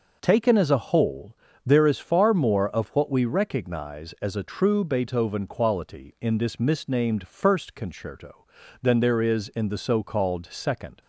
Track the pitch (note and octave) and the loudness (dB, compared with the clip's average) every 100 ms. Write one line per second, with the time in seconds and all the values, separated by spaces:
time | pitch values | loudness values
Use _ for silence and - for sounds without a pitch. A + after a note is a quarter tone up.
0 | _ _ - A3 B3 A3 D3 C3 - E3+ | _ _ 2 4 4 4 4 0 2 2
1 | G2 C2+ G2+ - _ _ B2 D3 D3+ C3+ | 2 -2 -16 -20 _ _ 4 6 6 2
2 | - E3+ G#3+ G3 B2 G2+ G2 A2+ A2+ C#3+ | 0 2 4 2 2 2 2 -2 -2 -2
3 | - C3+ A#2+ D#3+ G#3 B2+ F2+ E2 D2 D2 | 0 0 0 -2 -2 -4 -4 -8 -8 -10
4 | E2 - G#2 G2 F#2 - G3+ G#3 E3+ B2+ | -14 -6 -6 -4 -8 0 0 2 0 -2
5 | B2 B2 A2+ G2+ G2 - A2+ G2 D#2+ D2+ | -2 -2 0 -2 -6 -2 0 0 -6 -14
6 | C2+ _ A#2 A2 A#2 - B2 D#3 - B2 | -18 _ -2 0 -2 -2 -2 -2 -2 -2
7 | A#2 G#2+ - - G3 F#3+ - - G2+ - | 0 -2 -6 -2 0 0 -4 -12 -12 -10
8 | E2 - - - _ - - - B2+ A#2+ | -14 -14 -18 -20 _ -20 -20 -4 2 4
9 | A#2+ A#2 A2+ A2+ G#2 - G#2+ G#2 - A#2 | 4 2 2 0 -2 -4 -4 -4 0 -2
10 | - G#2+ F#2+ F2+ F2+ - - B2+ D2 - | 0 -2 0 -2 -8 -8 -6 -6 -10 -16